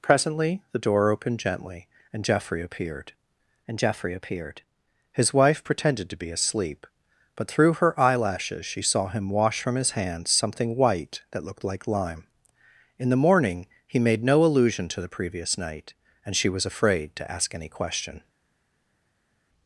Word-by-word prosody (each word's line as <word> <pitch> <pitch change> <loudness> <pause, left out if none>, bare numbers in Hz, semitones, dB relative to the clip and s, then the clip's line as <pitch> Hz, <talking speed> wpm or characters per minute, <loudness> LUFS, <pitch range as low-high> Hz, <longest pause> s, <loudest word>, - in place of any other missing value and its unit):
Presently 160 +6 +2
the 125 - -3
door 105 -1 +3
opened 115 +2 -3
gently, 90 -3 -6 0.2
and - - -7
Geoffrey 85 - 0
appeared 85 -4 -9 0.5
and - - -8
Geoffrey 90 - -1
appeared. 90 -4 -10 0.5
His 120 -3 +3
wife 140 +3 +5
pretended 140 - -1
to - - -9
be 85 -1 -9
asleep; 85 - -1 0.5
but - - -6
through 160 +2 +5
her 165 +1 +2
eyelashes 120 -7 +1
she - - -6
saw 95 0 +2
him 100 -2 -5
wash 105 +2 +2
from 125 0 -2
his 130 -1 +2
hands 85 -5 -4
something 115 +1 +2
white 115 - +1
that - - -7
looked - - -13
like 95 -1 -6
lime. 95 -7 -4 0.7
In 125 0 -1
the 125 - +4
morning 130 - +4 0.2
he 130 - -1
made 115 -1 +3
no 145 +5 +6
allusion 120 - +3
to 95 - -5
the 90 - -9
previous 90 -2 -3
night, 80 -5 -10 0.3
and 100 - -8
she 100 - +3
was 95 0 -1
afraid 90 -9 0
to - - -9
ask - - -2
any 80 -2 -10
question. - - -6
105 Hz, 160 wpm, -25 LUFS, 90-130 Hz, 0.7 s, no